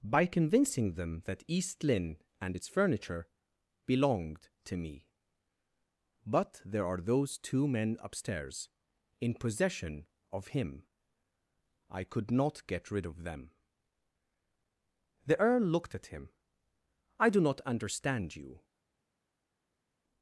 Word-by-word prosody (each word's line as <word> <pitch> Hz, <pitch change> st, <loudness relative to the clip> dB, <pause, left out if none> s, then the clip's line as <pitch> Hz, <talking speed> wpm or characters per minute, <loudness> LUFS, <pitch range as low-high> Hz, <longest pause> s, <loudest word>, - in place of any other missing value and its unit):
"By 105 Hz, +11 st, +5 dB
convincing 175 Hz, -, +4 dB
them 85 Hz, -2 st, -6 dB
that 95 Hz, 0 st, -6 dB
East 185 Hz, +1 st, -1 dB
Lynne 90 Hz, -, +1 dB, 0.2 s
and 90 Hz, -1 st, -4 dB
its 90 Hz, -1 st, -7 dB
furniture 105 Hz, -, +1 dB, 0.6 s
belonged 130 Hz, -, +2 dB, 0.2 s
to -, -, -5 dB
me. 80 Hz, -5 st, -9 dB, 1.2 s
But -, -, +1 dB
there 105 Hz, 0 st, -1 dB
are 90 Hz, 0 st, -2 dB
those 130 Hz, +9 st, +1 dB
two 135 Hz, +2 st, +1 dB
men 110 Hz, -3 st, +1 dB
upstairs, 70 Hz, -2 st, -6 dB, 0.5 s
in 120 Hz, -1 st, -1 dB
possession 105 Hz, -, -2 dB, 0.2 s
of -, -, -7 dB
him; 70 Hz, -1 st, -4 dB, 1.0 s
I 95 Hz, 0 st, -6 dB
could 110 Hz, +3 st, -5 dB
not 140 Hz, +4 st, +2 dB
get 90 Hz, +2 st, -5 dB
rid 100 Hz, -3 st, -2 dB
of 85 Hz, 0 st, -10 dB
them." 80 Hz, -7 st, -10 dB, 1.7 s
The 160 Hz, +5 st, +4 dB
earl 240 Hz, +3 st, +6 dB
looked 170 Hz, -3 st, +1 dB
at -, -, -11 dB
him. -, -, -14 dB, 0.8 s
"I 225 Hz, -1 st, +8 dB
do 205 Hz, -3 st, +6 dB
not 145 Hz, -6 st, +3 dB
understand 115 Hz, -, -2 dB
you." 70 Hz, -4 st, -15 dB
110 Hz, 120 wpm, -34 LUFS, -, 1.7 s, I